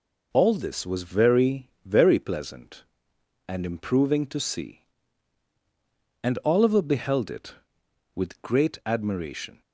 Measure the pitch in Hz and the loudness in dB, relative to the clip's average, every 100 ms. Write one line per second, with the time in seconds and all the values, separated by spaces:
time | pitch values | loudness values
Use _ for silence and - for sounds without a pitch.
0 | _ _ _ - 202 202 87 - 90 92 | _ _ _ 2 2 0 -6 -8 -6 -6
1 | 87 92 120 123 131 135 - _ 95 104 | -4 2 4 6 2 -2 -12 _ 0 4
2 | 180 120 - 82 73 62 60 - _ _ | 6 4 0 -6 -8 -16 -20 -20 _ _
3 | _ _ _ _ - 92 90 85 - 127 | _ _ _ _ -10 -6 -6 -8 0 2
4 | 139 147 139 147 - - 60 - _ _ | 2 0 -2 -6 -6 -8 -10 -14 _ _
5 | _ _ _ _ _ _ _ _ _ _ | _ _ _ _ _ _ _ _ _ _
6 | _ _ 120 123 151 180 226 208 147 139 | _ _ -4 -2 0 4 4 2 0 -2
7 | - 139 113 58 - - _ _ _ _ | 0 -2 -2 -10 -14 -20 _ _ _ _
8 | _ - 90 - - 123 156 - - 113 | _ -6 -6 -6 -2 0 0 -4 -4 -2
9 | 104 95 78 67 - - _ | -2 -4 -6 -10 -14 -18 _